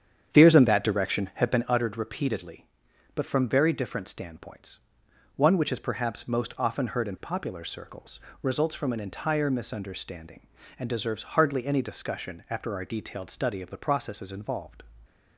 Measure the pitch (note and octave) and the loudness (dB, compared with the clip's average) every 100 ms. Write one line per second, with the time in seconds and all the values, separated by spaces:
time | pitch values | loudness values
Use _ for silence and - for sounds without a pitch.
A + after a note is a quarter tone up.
0 | _ _ _ D3 E3 D#3 A2+ G#2 G#2+ G2+ | _ _ _ 10 12 10 8 4 2 0
1 | F#2+ - G2 - B2 A#2+ A#2+ A#2+ A#2 A2+ | -2 -2 -4 -2 0 0 2 0 0 -4
2 | G#2+ - C#3 G#2 F2 D2+ _ _ _ _ | -8 -4 -2 -2 -8 -16 _ _ _ _
3 | _ - C3+ C3+ B2 C3 D#3+ C#3 A#2+ A2+ | _ -6 0 0 4 4 4 0 -4 -4
4 | F#2+ - F2 D#2+ - - - - _ _ | -8 -10 -10 -12 -16 -16 -18 -18 _ _
5 | _ _ _ - D3 F#3 C#3+ B2+ - A2+ | _ _ _ 2 4 4 2 -2 -2 -2
6 | A#2+ A2+ - A#2+ A2 - A#2+ - A#2+ B2 | -4 -4 -2 -2 -2 -2 -2 0 -2 -2
7 | G#2+ F#2+ - F#3 A#2+ F2+ E2+ - F2 - | -4 -6 -6 -6 -6 -8 -10 -12 -14 -16
8 | - - - - C3+ C3 D#3 - C3 A2+ | -14 -16 -16 -6 -4 0 0 0 -4 -2
9 | G2+ - D#3+ D3+ D3 B2 A2 A2 G2 F2+ | -6 -6 -2 0 0 0 -2 -6 -6 -8
10 | - F2 D#2+ F2 _ _ - - A#2+ A#2 | -10 -12 -14 -20 _ _ -20 -10 -4 -2
11 | A2+ G#2+ - - D#3 C3+ B2 C#3+ - - | -2 -4 0 2 4 2 0 0 0 -6
12 | - G2 - E2+ - A2+ A#2 G2 F#2 A2+ | -6 -6 -8 -12 -8 -6 -4 -6 -4 -6
13 | - G2+ F#2+ - C3 G2 F2+ - - C#3+ | -6 -10 -10 -4 -4 -4 -8 -6 -2 -2
14 | - G2+ F#2 G2 G#2+ A2+ E2+ - - - | -2 -8 -8 -8 -4 -6 -6 -18 -20 -20
15 | - _ _ | -20 _ _